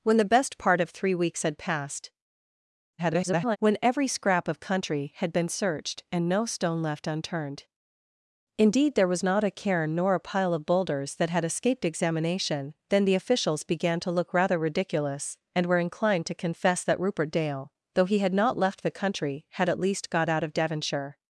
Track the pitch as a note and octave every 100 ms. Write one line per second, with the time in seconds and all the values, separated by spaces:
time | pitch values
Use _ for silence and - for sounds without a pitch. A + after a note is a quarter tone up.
0 | A3 A3 G3+ A#3 C#4 - G3 F3+ E3+ -
1 | G3 F3+ E3+ - E3 D3+ - D#3 C#3 -
2 | - _ _ _ _ _ _ _ _ -
3 | E3+ E3+ F3+ F3 A#3+ G#3 G#3+ G#3+ A#3 B3+
4 | C4+ - G3+ F3+ E3+ D#3 - F#3+ - D3
5 | C#3+ - F3 E3+ E3+ - G3 D#3 - -
6 | _ F3 E3+ F#3+ A3+ - F3 E3 D#3 D3+
7 | - D#3 - E3+ C#3+ C#3+ _ _ _ _
8 | _ _ _ _ _ - G#3+ A#3 D4 A#3
9 | F3+ F3+ F#3+ G3 G#3 - G#3 F3 D#3 E3
10 | F#3 F3+ - G3 F#3 E3 D3+ F3+ F3 C#3+
11 | C#3 - E3+ F3 E3 - A#3+ B3+ E3 D#3
12 | E3+ D#3+ E3 F#3 - D3 C#3 - _ G3+
13 | G3 F#3 - B3 F3+ D#3 - E3 F3 E3
14 | F#3+ F3 E3+ F3+ F#3+ F3 D#3+ D#3 F#3+ D#3+
15 | D3 C#3 - - _ F3+ F3 F3 F3 -
16 | G#3+ F#3 E3 E3+ E3 E3 F#3+ F3+ - E3
17 | F#3 - D3+ E3 D#3 C3+ C3+ _ _ -
18 | F#3 G#3 G3 F#3+ A#3 - F#3+ - - -
19 | G3 - D3 C#3 _ - F3 D3+ F#3 G3
20 | - E3+ D#3+ D#3 D#3 E3 D#3+ D#3 - D3
21 | C#3 - _